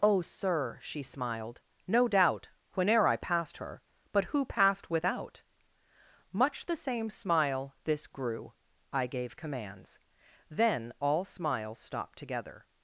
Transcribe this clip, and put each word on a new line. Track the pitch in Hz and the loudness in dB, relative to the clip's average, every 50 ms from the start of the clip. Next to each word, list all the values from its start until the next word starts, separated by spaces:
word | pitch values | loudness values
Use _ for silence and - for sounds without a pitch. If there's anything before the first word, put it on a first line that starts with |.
| - | 6
Oh | 214 208 190 | 6 4 4
sir, | 170 - - - - 190 175 156 135 120 - 135 | 2 -2 -6 -2 0 0 0 0 -2 -4 -6 -10
she | - - - 151 | -12 -8 -6 -6
smiled, | 135 - - 143 127 120 113 113 110 113 123 - _ _ _ _ _ | -6 -6 -4 -4 -4 -2 -2 -4 -4 -8 -8 -12 _ _ _ _ _
no | - 202 240 247 | 0 2 4 4
doubt, | 233 202 196 180 151 110 95 - - _ _ _ _ _ | 4 6 6 6 6 4 0 -8 -16 _ _ _ _ _
Whene'er | 196 180 196 226 233 185 | 0 2 4 4 6 6
I | 139 117 | 4 4
passed | 113 - - 175 170 165 - - | 2 0 -2 -2 -2 -2 -4 -8
her; | - 101 73 78 - _ _ _ _ _ _ - | -10 -10 -10 -10 -12 _ _ _ _ _ _ 0
but | 202 190 | 0 2
who | - - 285 269 | 2 0 0 0
passed | - - 233 196 196 196 - - - | 0 2 4 4 4 4 0 -2 0
without | 165 160 - 185 247 208 120 - - - _ _ _ _ _ _ _ _ _ _ _ _ _ _ - _ _ _ | 0 2 2 0 -2 -2 -8 -10 -12 -18 _ _ _ _ _ _ _ _ _ _ _ _ _ _ -20 _ _ _
Much | - 196 247 294 - - - | 0 2 2 2 0 -6 -4
the | - 339 | -2 -2
same | - - 269 247 233 226 220 | -2 -2 -2 -2 -2 -2 -4
smile? | - - - 185 170 160 151 143 135 131 135 139 _ _ _ | -4 -4 2 4 4 4 4 4 2 0 -2 -6 _ _ _
This | 160 151 147 - | 0 0 0 -2
grew; | - - 139 131 120 113 123 131 - _ _ _ _ _ _ _ _ - | -8 -6 -4 -2 -2 -2 -4 -8 -12 _ _ _ _ _ _ _ _ -2
I | 135 127 | -2 -2
gave | 127 135 127 123 117 - | 0 -2 -4 -4 -4 -8
commands; | - - 151 143 127 107 98 98 98 - - - - _ _ _ _ _ - - _ _ | -8 -8 -6 -4 -4 -6 -8 -10 -12 -14 -16 -16 -16 _ _ _ _ _ -20 -20 _ _
Then | _ 151 165 226 226 160 123 113 117 - _ | _ -2 0 2 2 2 0 -4 -6 -6 _
all | 151 143 147 170 196 | 0 2 2 0 0
smiles | - - - 170 151 131 113 107 107 113 - | -4 -6 -2 0 0 0 0 -2 -6 -6 -8
stopped | - - - 120 95 - _ | -8 -6 -6 -6 -6 -6 _
together. | - 147 131 127 120 110 78 65 90 _ _ _ _ | -14 -8 -6 -6 -6 -6 -8 -16 -18 _ _ _ _